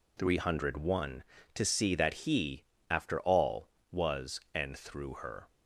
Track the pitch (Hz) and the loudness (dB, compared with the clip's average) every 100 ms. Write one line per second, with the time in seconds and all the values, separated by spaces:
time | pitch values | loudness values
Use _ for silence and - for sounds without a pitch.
0 | _ - 92 87 87 78 71 69 78 92 | _ 0 2 2 2 0 -2 -2 0 0
1 | 76 64 - - - - 110 - 101 82 | -2 -8 -14 -20 -14 -2 0 2 2 4
2 | 78 - - 143 73 67 _ _ _ 80 | 2 2 0 0 0 -6 _ _ _ -2
3 | - 80 90 92 67 55 - _ _ 87 | 0 -2 4 4 4 -2 -10 _ _ 0
4 | 82 69 65 - - 78 69 65 - 73 | 0 0 -4 -10 -6 -6 -4 -8 -10 -8
5 | 71 - 64 50 - _ | -8 -8 -8 -10 -14 _